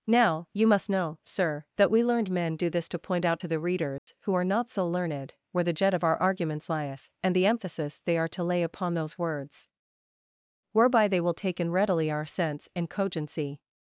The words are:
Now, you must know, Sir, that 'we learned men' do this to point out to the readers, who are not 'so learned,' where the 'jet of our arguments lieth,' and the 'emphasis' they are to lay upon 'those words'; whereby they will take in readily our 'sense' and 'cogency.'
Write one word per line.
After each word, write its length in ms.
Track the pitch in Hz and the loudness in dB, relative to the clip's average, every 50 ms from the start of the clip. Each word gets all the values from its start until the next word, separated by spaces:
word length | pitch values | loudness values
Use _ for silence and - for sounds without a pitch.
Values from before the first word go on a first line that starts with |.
| _ | _
Now, 400 | - 226 240 240 185 160 160 170 _ | 2 4 4 4 4 2 0 -4 _
you 140 | _ 190 220 | _ 2 4
must 240 | 226 208 196 - - | 4 4 4 2 0
know, 300 | 196 190 175 156 160 _ _ | 0 0 0 -2 -6 _ _
Sir, 420 | - - - 180 160 147 147 - _ _ | -8 -2 0 0 0 -2 -4 -8 _ _
that 160 | - 202 - | 2 4 4
'we 120 | 220 226 240 | 6 4 4
learned 280 | 240 240 233 226 185 | 4 2 0 0 0
men' 240 | 185 175 170 165 160 | 0 0 0 -2 0
do 160 | 156 180 170 | 0 -2 0
this 180 | 160 170 160 - | 0 -2 -2 -2
to 80 | - | -6
point 260 | 160 - - 185 175 170 | -8 -4 -2 -2 0 2
out 160 | 170 165 165 | 0 0 0
to 100 | - 156 | -2 -4
the 100 | 160 156 | -2 -2
readers, 560 | 160 175 185 170 160 139 135 139 _ - _ _ | 0 -2 0 0 -2 -4 -4 -8 _ -16 _ _
who 120 | _ 202 190 | _ 0 0
are 120 | 180 180 | 2 2
not 240 | 185 196 226 247 - | 2 0 0 -2 -2
'so 180 | - 208 180 | -2 -2 0
learned,' 460 | 170 170 180 180 165 151 139 135 139 _ _ _ _ | 0 0 0 -2 -2 -4 -4 -8 -10 _ _ _ _
where 140 | - 175 170 | -2 0 0
the 80 | 175 | 0
'jet 240 | 165 - 196 196 190 | 0 2 2 2 2
of 80 | 170 - | 2 2
our 180 | 160 160 - | 2 2 2
arguments 480 | - 190 190 - 175 156 151 151 - - | 2 0 0 0 -2 -2 -2 -4 -4 -4
lieth,' 400 | 165 156 147 139 135 139 - _ _ _ - | -4 -4 -4 -6 -8 -10 -16 _ _ _ 0
and 120 | 190 175 | 2 2
the 120 | 185 185 | 4 4
'emphasis' 520 | 185 - 220 - 175 - - 151 147 - - | 4 2 0 -4 -8 -4 -4 -4 -4 -6 -6
they 160 | _ - 170 | _ 0 0
are 120 | 165 165 | 2 0
to 160 | 160 - - 170 | -2 -2 -4 -2
lay 180 | 175 180 175 | 0 0 0
upon 320 | 170 165 - - 190 175 170 | 0 -2 -4 -4 -4 -2 -2
'those 240 | 165 156 156 - | -2 -2 -4 -4
words'; 500 | - 175 165 156 143 139 143 - - - _ _ _ _ _ _ _ _ _ _ _ _ _ _ _ _ _ _ _ _ _ | -4 -4 -2 -2 -4 -6 -10 -14 -18 -20 _ _ _ _ _ _ _ _ _ _ _ _ _ _ _ _ _ _ _ _ _
whereby 360 | _ 214 233 254 247 233 214 | _ 2 4 4 4 4 4
they 120 | 202 196 180 | 4 2 2
will 140 | 170 175 165 | 0 0 -2
take 260 | - - 190 180 - | -2 -4 -4 -2 -2
in 120 | 170 170 | -2 0
readily 400 | 170 185 202 208 180 165 156 156 | 0 0 2 2 2 0 0 0
our 160 | 151 151 151 | -2 -2 -4
'sense' 420 | 151 - - 170 156 147 147 - - _ | -6 -2 -2 -2 -2 -2 -6 -10 -10 _
and 160 | 180 170 - | -6 -6 -4
'cogency.' 720 | - - 196 190 - 160 151 147 - 165 147 139 143 - _ _ _ _ | -4 -4 -4 -4 -4 -6 -6 -6 -4 -6 -6 -6 -6 -12 _ _ _ _